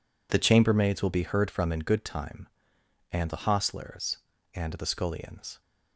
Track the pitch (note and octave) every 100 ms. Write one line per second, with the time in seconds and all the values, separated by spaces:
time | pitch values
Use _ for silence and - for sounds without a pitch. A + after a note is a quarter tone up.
0 | _ _ _ G2 - A2+ A2+ G#2 G2+ G2
1 | G2 F2+ E2+ G2+ G2+ - E2+ E2 D#2 G#2+
2 | - D2+ C#2+ - - _ _ _ _ _
3 | _ F2+ E2 D#2+ - G2+ - - - -
4 | - - _ _ _ - E2 E2 D#2+ -
5 | F2 - - - - - _ _ _